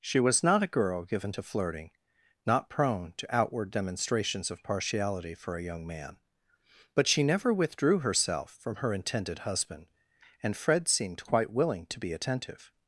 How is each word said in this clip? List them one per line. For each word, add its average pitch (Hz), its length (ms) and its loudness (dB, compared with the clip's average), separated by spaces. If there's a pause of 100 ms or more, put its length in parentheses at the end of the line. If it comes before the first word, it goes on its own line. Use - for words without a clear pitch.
She - 180 2
was 123 240 4
not 196 200 6
a 196 40 0
girl 90 380 0
given 101 260 -2
to 98 120 -6
flirting, 82 480 -4 (560)
not 113 220 2
prone 98 480 0
to - 180 -6
outward 113 340 2
demonstrations 98 800 -2
of 87 140 -10
partiality 98 720 -2
for 87 220 -8
a 85 60 -6
young 85 220 -8
man; 80 320 -10 (800)
but 139 120 4
she - 160 4
never 190 300 4
withdrew 175 460 2
herself 92 560 0
from 113 220 -6
her 117 160 -2
intended 92 460 -4
husband, 85 480 -6 (540)
and 104 140 0
Fred 165 320 2
seemed 92 380 -2
quite 113 260 2
willing 113 360 0
to - 120 -10
be 87 140 -6
attentive. - 580 -6 (160)